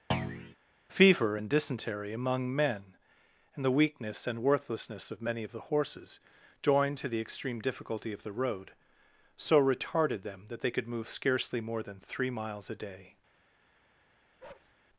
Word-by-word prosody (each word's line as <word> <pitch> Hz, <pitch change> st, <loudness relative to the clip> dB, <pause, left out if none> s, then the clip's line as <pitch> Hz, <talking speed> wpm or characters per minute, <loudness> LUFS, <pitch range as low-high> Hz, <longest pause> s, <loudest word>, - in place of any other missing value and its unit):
Fever 160 Hz, -, +8 dB
and 105 Hz, 0 st, -6 dB
dysentery 115 Hz, -8 st, +1 dB
among 130 Hz, +1 st, -1 dB
men, 105 Hz, -10 st, 0 dB, 0.6 s
and 140 Hz, -, -7 dB
the 130 Hz, -, +4 dB
weakness 135 Hz, -7 st, +1 dB
and 115 Hz, -1 st, -3 dB
worthlessness 115 Hz, -6 st, 0 dB
of -, -, -9 dB
many 115 Hz, -1 st, -3 dB
of 110 Hz, -, -10 dB
the 115 Hz, -, -11 dB
horses, 150 Hz, -1 st, -2 dB, 0.4 s
joined 140 Hz, 0 st, +4 dB
to 135 Hz, -, -1 dB
the 115 Hz, -2 st, -2 dB
extreme 120 Hz, +1 st, -4 dB
difficulty 115 Hz, -3 st, -4 dB
of 105 Hz, -, -9 dB
the 105 Hz, -, -8 dB
road, 110 Hz, -5 st, -3 dB, 0.7 s
so 155 Hz, -2 st, +6 dB
retarded 135 Hz, -, +1 dB
them 100 Hz, -2 st, -10 dB
that 120 Hz, -, -9 dB
they 125 Hz, -, +1 dB
could 120 Hz, -1 st, -3 dB
move 115 Hz, -1 st, -5 dB
scarcely 130 Hz, -2 st, +1 dB
more 115 Hz, 0 st, -4 dB
than 100 Hz, -2 st, -13 dB
three 130 Hz, +6 st, -3 dB
miles 110 Hz, -3 st, -7 dB
a -, -, -5 dB
day. 95 Hz, -3 st, -13 dB
120 Hz, 150 wpm, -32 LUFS, 105-135 Hz, 0.7 s, Fever